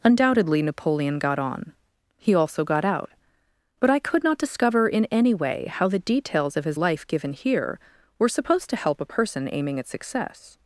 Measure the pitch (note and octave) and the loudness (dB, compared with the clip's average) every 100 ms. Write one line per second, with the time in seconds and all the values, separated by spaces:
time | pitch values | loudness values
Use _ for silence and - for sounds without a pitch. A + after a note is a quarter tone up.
0 | A#3 A#3+ C4 A#3 E3 D#3 D3+ - E3 D3+ | 6 4 4 2 2 2 0 -2 -2 0
1 | C#3+ D3 C#3+ C#3+ C3+ - - _ _ _ | -2 -2 -2 -2 -4 -6 -12 _ _ _
2 | _ _ - F#3 D#3 - D3+ D3+ F#3+ F3 | _ _ 2 2 2 -2 0 0 0 -2
3 | - _ _ _ _ _ _ _ C4 C#4+ | -6 _ _ _ _ _ _ _ 2 2
4 | - E4+ D#4+ D#4 D4 - A#3+ A#3 A3+ A3 | 0 0 2 0 -4 0 2 4 2 0
5 | A3 A3+ B3 G3 C#3 - - - F#3+ G3 | 0 2 2 2 0 -2 -6 -2 0 0
6 | - B3+ - D#3+ C#3+ D#3 D#3 D3 F3 D#3 | 0 -2 0 -2 0 -2 -4 -2 0 -2
7 | - D#3 C#3 D3 C4 A3+ - - _ _ | -4 -4 -4 -4 -2 0 -2 -8 _ _
8 | _ _ A3+ - - F4 - A#3 D#3 D3 | _ _ 0 0 0 -2 0 -4 -2 -4
9 | D3 - A3+ C#3 C3+ C#3+ C#3+ C3+ - - | -4 -2 -2 -4 -4 -4 -4 -4 -8 -12
10 | - B3+ - - - _ | -8 -6 -6 -10 -20 _